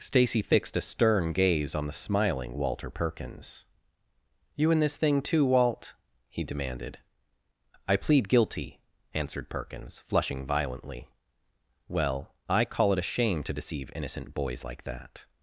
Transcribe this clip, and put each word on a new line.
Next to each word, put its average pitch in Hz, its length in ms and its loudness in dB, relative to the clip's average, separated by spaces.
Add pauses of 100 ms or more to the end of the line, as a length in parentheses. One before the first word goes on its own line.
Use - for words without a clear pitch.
Stacy 123 400 2
fixed - 340 0
a 87 60 2
stern 101 500 2
gaze 80 440 2
on 76 100 -2
the 73 80 -4
smiling 76 640 0
Walter 65 320 -2
Perkins. 64 760 -6 (880)
"You 156 160 2
in 160 80 4
this 151 180 2
thing, 143 240 2
too, 151 240 2
Walt?" 127 480 2 (340)
he - 160 -4
demanded. 65 540 -4 (920)
"I 98 100 2
plead 139 300 2
guilty," 110 540 0 (320)
answered 71 380 -4
Perkins, 58 480 -8
flushing 71 440 0
violently. 67 680 -4 (760)
"Well, 71 460 0 (160)
I 104 160 4
call 104 260 2
it 92 80 4
a 87 80 -4
shame 98 360 0
to 76 100 -4
deceive 71 400 -6
innocent 71 400 -6
boys 65 320 -4
like 62 220 -10
that. 62 400 -12 (180)